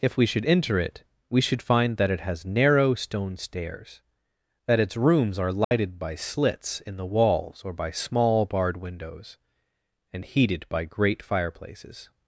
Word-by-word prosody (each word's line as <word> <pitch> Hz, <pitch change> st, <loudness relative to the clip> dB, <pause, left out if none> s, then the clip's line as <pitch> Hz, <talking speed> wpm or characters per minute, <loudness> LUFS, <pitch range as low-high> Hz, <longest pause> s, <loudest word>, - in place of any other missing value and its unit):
If 130 Hz, 0 st, 0 dB
we 125 Hz, -, +6 dB
should 110 Hz, 0 st, -2 dB
enter 160 Hz, -, +3 dB
it, 85 Hz, -, -5 dB, 0.3 s
we 125 Hz, +2 st, +3 dB
should 130 Hz, -1 st, 0 dB
find 120 Hz, -2 st, +2 dB
that 100 Hz, -1 st, +2 dB
it 95 Hz, -, -2 dB
has 90 Hz, -1 st, -6 dB
narrow 135 Hz, +6 st, +4 dB
stone 100 Hz, -4 st, -5 dB
stairs, 85 Hz, -8 st, -10 dB, 0.6 s
that 115 Hz, -1 st, +3 dB
its 105 Hz, -4 st, 0 dB
rooms 120 Hz, -, +3 dB
are 90 Hz, -1 st, -1 dB
lighted 105 Hz, -2 st, -1 dB
by 80 Hz, 0 st, -7 dB
slits -, -, -2 dB
in 105 Hz, -, -12 dB
the 95 Hz, -1 st, -8 dB
walls 110 Hz, +3 st, +1 dB
or 95 Hz, -, -7 dB
by 85 Hz, -1 st, -6 dB
small 115 Hz, +3 st, +2 dB
barred 95 Hz, -3 st, -2 dB
windows, 90 Hz, -3 st, -13 dB, 0.8 s
and 90 Hz, 0 st, -9 dB
heated 105 Hz, -, +1 dB
by 80 Hz, 0 st, -3 dB
great 100 Hz, +5 st, 0 dB
fireplaces. 85 Hz, -4 st, -6 dB
100 Hz, 165 wpm, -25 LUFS, 90-120 Hz, 0.8 s, we